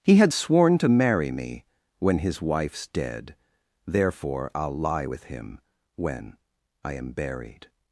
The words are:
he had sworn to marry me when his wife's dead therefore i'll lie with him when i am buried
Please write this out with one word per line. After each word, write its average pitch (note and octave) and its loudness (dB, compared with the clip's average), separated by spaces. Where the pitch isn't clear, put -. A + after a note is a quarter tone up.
he G3 8
had G3 8
sworn E3+ 4
to D#3+ 2
marry A#2+ 4
me B1 -10
when F2+ 2
his E2+ -2
wife's D#2 -4
dead B1 -8
therefore D#2+ -2
i'll D2 -6
lie D#2 -4
with B1+ -10
him A1+ -14
when B1 -8
i D2 -8
am B1+ -10
buried B1+ -10